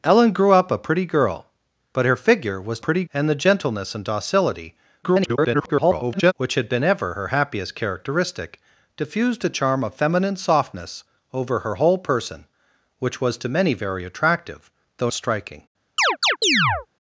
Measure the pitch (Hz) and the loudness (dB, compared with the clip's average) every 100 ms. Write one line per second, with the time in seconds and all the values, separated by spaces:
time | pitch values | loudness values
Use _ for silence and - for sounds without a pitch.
0 | 147 214 233 190 196 185 185 104 - 160 | 6 6 6 4 6 6 4 -4 0 -2
1 | 180 156 113 80 - _ _ _ _ - | 0 2 2 -2 -12 _ _ _ _ -2
2 | 123 127 - 233 113 95 101 113 - 165 | 2 0 0 -2 -2 -6 -8 -6 -2 -2
3 | 175 143 151 147 185 196 143 104 95 110 | -2 -2 -2 2 2 2 0 -4 -6 -8
4 | 101 104 - 196 165 92 80 _ _ _ | -4 -4 0 0 0 -4 -12 _ _ _
5 | - 185 190 - 156 123 - 143 160 160 | 0 2 2 0 2 0 0 2 2 0
6 | 123 185 170 - 127 - 117 120 156 185 | -2 2 2 2 -2 -2 -2 0 0 0
7 | 92 95 95 139 143 107 92 - 107 92 | -2 -4 -2 -2 0 -2 -6 -4 -6 -4
8 | - 151 175 - 85 - _ _ _ - | -4 -2 -2 -6 -12 -14 _ _ _ -8
9 | 147 208 247 233 170 - 135 135 110 - | -4 0 0 0 -4 0 0 0 -2 0
10 | 151 175 196 190 - 156 123 92 85 - | 0 2 0 -2 2 2 2 -8 -12 -14
11 | _ _ _ 131 123 117 113 92 160 185 | _ _ _ -6 -2 -2 -2 2 2 2
12 | 190 123 - 78 - _ _ _ _ _ | 0 -2 -2 -12 -18 _ _ _ _ _
13 | 123 - 123 - 123 151 190 107 101 95 | -4 0 -2 -2 -2 0 0 0 -4 -6
14 | 90 - 160 170 - 73 _ _ _ _ | -8 -2 0 0 -6 -16 _ _ _ _
15 | 120 - - 110 - 76 _ _ _ - | -4 -2 -2 -4 -4 -20 _ _ _ -2
16 | - - - - - - 1077 740 494 _ | -2 -2 -4 0 0 2 0 -2 -8 _